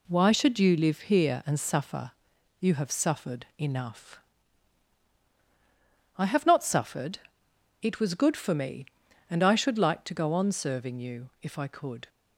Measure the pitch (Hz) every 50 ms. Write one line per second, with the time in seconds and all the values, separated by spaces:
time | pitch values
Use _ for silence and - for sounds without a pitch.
0 | _ - 170 175 185 208 220 - - 285 240 208 196 185 175 156 160 156 151 -
1 | - - 208 185 160 139 127 123 - - 147 147 - - - 143 - - - 139
2 | 117 120 _ _ _ _ _ _ _ _ _ _ 180 185 165 135 147 - - -
3 | - 170 147 - - 135 123 120 - _ _ - 151 143 131 131 127 120 117 -
4 | - - - - _ _ _ _ _ _ _ _ _ _ _ _ _ _ _ _
5 | _ _ _ _ _ _ _ _ _ _ _ _ _ _ _ _ _ _ _ _
6 | _ _ _ - 190 190 247 302 - 330 349 311 - - - 147 113 - - 143
7 | 127 160 196 - _ _ _ _ _ _ _ _ _ _ _ _ - 226 - -
8 | 220 190 175 - 277 311 302 - - - 170 147 135 135 - 127 135 - _ _
9 | _ _ _ _ _ _ 170 170 185 190 220 208 - 277 233 214 196 156 165 -
10 | _ - 170 - 160 151 160 180 190 202 190 - - 151 131 127 117 131 123 123
11 | 120 123 123 120 127 131 _ _ - 151 - 160 139 139 - - 147 139 120 113
12 | - _ _ _ _ _ _